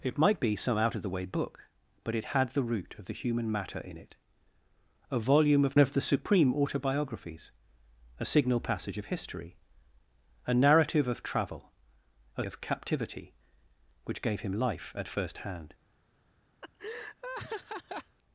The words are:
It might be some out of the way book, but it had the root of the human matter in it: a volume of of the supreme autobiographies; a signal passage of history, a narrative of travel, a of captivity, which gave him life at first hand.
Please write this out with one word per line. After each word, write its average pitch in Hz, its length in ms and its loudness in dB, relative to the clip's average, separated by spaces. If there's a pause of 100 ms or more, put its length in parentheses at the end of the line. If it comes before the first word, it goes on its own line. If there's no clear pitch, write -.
It 127 140 -2
might 175 220 4
be 107 160 2
some 110 220 0
out 110 180 2
of 98 80 -4
the 98 60 -2
way 92 160 -2
book, - 400 -6 (380)
but 117 120 -2
it 110 180 -4
had 131 200 0
the 139 100 0
root 117 340 -4
of 98 80 -14
the - 80 -8
human 117 380 -2
matter 101 300 -4
in 85 160 -10
it: - 180 -16 (960)
a 131 80 0
volume 143 440 4
of 139 160 2
of 139 160 6
the 139 60 4
supreme 143 520 4
autobiographies; 135 1000 -2 (680)
a 117 60 -2
signal 123 340 4
passage 104 380 -2
of 107 80 -6
history, 87 500 -8 (920)
a 127 80 2
narrative 143 540 6
of 120 160 -4
travel, - 480 -4 (640)
a 113 80 -2
of 98 160 -6
captivity, - 760 -4 (680)
which - 180 -6
gave 107 200 0
him 101 180 -2
life 113 340 -2
at 98 140 -6
first 90 320 -4
hand. 85 340 -8 (2500)